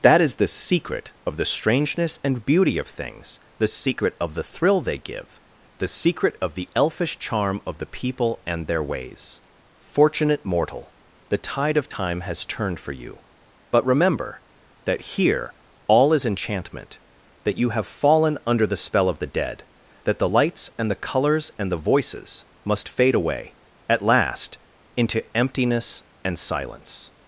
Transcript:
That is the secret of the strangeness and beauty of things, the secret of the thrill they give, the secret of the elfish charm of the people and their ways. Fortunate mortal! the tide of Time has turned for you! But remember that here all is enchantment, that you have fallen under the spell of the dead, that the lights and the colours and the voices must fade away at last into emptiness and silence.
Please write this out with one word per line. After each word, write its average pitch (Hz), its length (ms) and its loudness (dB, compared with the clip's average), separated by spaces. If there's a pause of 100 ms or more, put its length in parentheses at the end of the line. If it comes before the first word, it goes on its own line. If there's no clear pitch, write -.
That 147 200 8
is 147 140 2
the 101 120 2
secret - 640 -2 (160)
of 76 100 -4
the 80 80 0
strangeness 147 760 0
and 131 220 -2
beauty 151 340 2
of 71 80 -4
things, 55 520 -12 (200)
the 110 80 2
secret - 520 -2
of 82 140 -4
the 80 100 -4
thrill 190 380 0
they 78 160 -4
give, - 420 -12 (380)
the 95 100 -2
secret - 540 0
of 90 140 -4
the 92 200 -8
elfish 156 440 0
charm 101 480 -2
of 85 100 -8
the - 80 -6
people 123 640 -4
and 85 180 -4
their 82 160 0
ways. 65 600 -8 (360)
Fortunate 151 680 2
mortal! 85 500 -2 (360)
the 101 80 2
tide 147 400 -2
of 143 140 -2
Time 87 320 -4
has 87 240 -6
turned 95 340 -4
for - 140 -10
you! 60 300 -14 (500)
But 120 120 4
remember 135 560 2 (440)
that 92 160 0
here 85 520 0 (360)
all 127 240 6
is 147 120 2
enchantment, 98 760 -6 (420)
that 104 140 0
you 120 140 2
have 107 160 -2
fallen 156 600 2
under 113 200 4
the 92 100 -2
spell 95 320 2
of 80 100 -4
the 78 80 -4
dead, 69 380 -4 (400)
that 104 140 0
the 95 100 2
lights 123 500 0
and 110 140 -2
the 98 60 0
colours 147 640 0
and 95 120 -2
the 87 60 0
voices 98 680 -2 (200)
must 104 240 0
fade 127 240 4
away 78 400 -2 (340)
at 113 140 2
last 101 560 2 (380)
into 113 260 2 (160)
emptiness 123 640 0 (240)
and 90 140 -2
silence. 65 720 -6 (160)